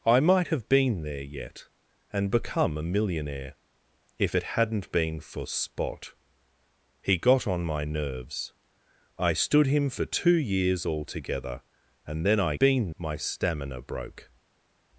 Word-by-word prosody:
I 120 +2 +7
might 180 +4 +5
have 145 -10 -2
been 130 -10 +3
there 75 -2 -5
yet, 70 0 -10 0.4
and 100 -1 -1
become 95 -9 +1
a 75 - -4
millionaire, 80 -8 -2 0.6
if - - 0
it - - -1
hadn't 110 -4 0
been 80 -2 +1
for - - -8
Spot. - - -3 0.9
He 95 -2 +3
got 125 +7 +4
on 90 -3 -1
my 75 -2 -2
nerves. 70 -5 -4 0.6
I - - +2
stood 150 0 +5
him 140 0 +2
for - - -3
two 175 -1 +4
years 95 - +1
altogether, 75 -5 -4 0.4
and 80 +3 -4
then 105 +1 +5
I - - +1
been 130 -10 +3
my 80 -3 -4
stamina 70 -5 -3
broke. 65 - -9
90 Hz, 140 wpm, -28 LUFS, 75-120 Hz, 0.9 s, I